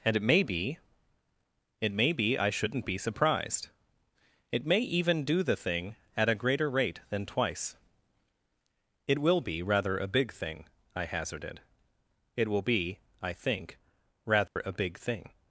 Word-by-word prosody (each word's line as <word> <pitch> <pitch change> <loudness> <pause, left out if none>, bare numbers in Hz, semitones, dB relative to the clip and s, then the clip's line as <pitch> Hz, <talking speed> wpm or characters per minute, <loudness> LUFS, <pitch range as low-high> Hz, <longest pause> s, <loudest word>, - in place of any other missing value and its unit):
"And 110 -1 +3
it 110 - +3
may 160 - +7
be, 90 - -3 1.0
it 110 -2 +1
may 110 +10 +4
be 120 -4 +2
I 100 - +3
shouldn't 110 +4 -2
be 95 - -1
surprised 110 +2 +1 0.8
it 120 +3 -1
may 180 +6 +5
even 175 - +2
do 160 +7 +2
the - - +2
thing 90 +4 -3 0.2
at 110 0 +4
a 115 - +5
greater 130 +7 +1
rate 135 0 0
than 100 -1 -3
twice." - - -2 1.3
"It 140 +1 +3
will 170 +4 +5
be 85 - -4
rather 100 -1 +2
a 95 - -3
big 130 +2 +2
thing," 80 0 -8 0.3
I - - -3
hazarded. - - -6 0.7
"It 115 -3 +1
will 105 -1 +1
be, 95 -4 0 0.2
I - - -3
think, - - -4 0.5
rather - - +2
a - - -5
big - - -3
thing." - - -5
110 Hz, 160 wpm, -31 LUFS, 100-140 Hz, 1.3 s, may